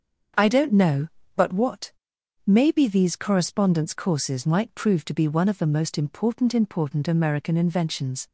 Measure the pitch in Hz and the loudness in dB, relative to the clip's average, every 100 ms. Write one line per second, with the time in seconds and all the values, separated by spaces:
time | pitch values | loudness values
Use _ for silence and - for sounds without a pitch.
0 | _ _ _ - 208 247 302 202 180 139 | _ _ _ 0 2 2 4 4 4 2
1 | 156 - - - 180 185 233 180 - _ | -4 -12 -10 -2 0 0 -2 -4 -18 _
2 | _ _ _ _ - 202 294 320 262 190 | _ _ _ _ 2 4 4 2 2 2
3 | 185 - - 196 170 - 196 165 151 - | 0 -2 -2 -2 -2 0 0 0 -2 -6
4 | - 147 - 131 156 170 233 - 220 180 | -4 -2 -2 -4 0 0 -2 -4 0 0
5 | - 160 156 160 190 202 156 147 160 - | -2 -2 0 0 0 0 0 0 -2 -4
6 | 147 - 226 226 247 240 214 - 147 151 | -6 -4 -4 0 -2 0 -2 -2 -4 -2
7 | 143 165 160 147 - 165 175 175 160 - | -2 0 0 -2 -2 0 0 0 -4 -4
8 | 135 127 - | -6 -8 -10